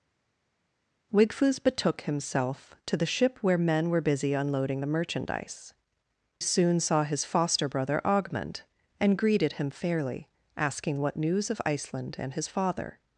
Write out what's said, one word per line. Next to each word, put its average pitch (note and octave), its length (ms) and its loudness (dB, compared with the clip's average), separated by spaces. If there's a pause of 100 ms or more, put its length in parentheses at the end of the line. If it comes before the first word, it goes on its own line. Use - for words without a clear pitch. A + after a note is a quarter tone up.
(1120)
Wigfus A3+ 460 4
betook - 440 0
himself C#3+ 760 -2 (100)
to - 100 0
the D#3+ 100 0
ship B3+ 360 0
where F#3 160 4
men E3+ 320 2
were E3+ 100 4
busy C#3+ 340 2
unloading C3+ 480 0
the C#3 60 -2
merchandise. - 880 -4 (680)
Soon F3 420 2
saw D3+ 220 2
his D3 200 -2
foster E3 460 0
brother C3+ 340 -2
Ogmund, C#3 580 -2 (380)
and G3+ 180 4
greeted G#3 360 2
him C#3+ 160 -2
fairly, D#3 580 -4 (300)
asking C#3+ 420 -2
what C#3+ 160 -2
news E3+ 340 -2
of A3 160 -4
Iceland C3+ 540 -4
and C3+ 140 -6
his D#3 140 -4
father. - 520 -4 (180)